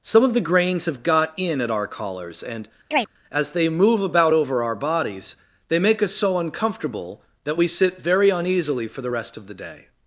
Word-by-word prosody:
Some 225 Hz, +2 st, +6 dB
of 260 Hz, -3 st, +2 dB
the 240 Hz, -, +2 dB
grains 180 Hz, 0 st, +1 dB
have 145 Hz, -8 st, -5 dB
got 160 Hz, -1 st, +2 dB
in 170 Hz, -7 st, -2 dB
at 120 Hz, -, -2 dB
our 105 Hz, -2 st, -2 dB
collars, 95 Hz, -5 st, -9 dB
and, 115 Hz, -3 st, -9 dB, 0.6 s
as 145 Hz, 0 st, 0 dB
they 170 Hz, -2 st, +1 dB
move 200 Hz, +7 st, +3 dB
about 170 Hz, -4 st, +3 dB
over 135 Hz, -6 st, +1 dB
our 115 Hz, -1 st, -3 dB
bodies, 145 Hz, -10 st, -4 dB, 0.3 s
they 165 Hz, -, +2 dB
make 210 Hz, +4 st, +2 dB
us 200 Hz, -1 st, +2 dB
so 195 Hz, -4 st, +2 dB
uncomfortable 155 Hz, -, -5 dB, 0.2 s
that 150 Hz, +3 st, -4 dB
we 170 Hz, 0 st, +3 dB
sit 185 Hz, +2 st, +4 dB
very 190 Hz, +3 st, +4 dB
uneasily 175 Hz, -9 st, -1 dB
for 130 Hz, -, -11 dB
the 125 Hz, 0 st, -5 dB
rest 115 Hz, -1 st, -5 dB
of 100 Hz, -3 st, -16 dB
the 105 Hz, -, -13 dB
day. -, -, -15 dB
165 Hz, 205 wpm, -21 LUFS, 120-185 Hz, 0.6 s, Some